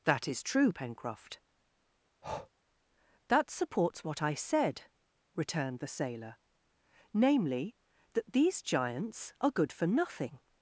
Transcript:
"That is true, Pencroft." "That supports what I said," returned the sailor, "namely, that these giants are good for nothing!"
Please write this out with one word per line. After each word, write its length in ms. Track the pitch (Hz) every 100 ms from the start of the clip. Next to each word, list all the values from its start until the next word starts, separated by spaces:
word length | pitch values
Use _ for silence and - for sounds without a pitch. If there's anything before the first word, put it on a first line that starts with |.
"That 240 | - 135 -
is 140 | 131
true, 320 | - 269 277
Pencroft." 680 | - 127 117 123 110 - - _ _ _ _ _ _ _ _ - - - _ _ _ _ _ _ _ _
"That 220 | 240 -
supports 520 | - 330 - 170 -
what 180 | 160 147
I 140 | 151
said," 480 | 147 - 311 208 - - _ _ _ _ -
returned 420 | 156 165 135 123
the 100 | 143
sailor, 500 | - 135 117 113 110 _ _ _ _ _ _ _
"namely, 640 | 208 262 294 160 123 180 _ _ _ _
that 180 | 466 -
these 300 | 254 330 -
giants 680 | - 143 123 120 220 - - _
are 100 | 277
good 240 | - 151
for 120 | - 170
nothing!" 540 | 247 349 - 135 131 _ _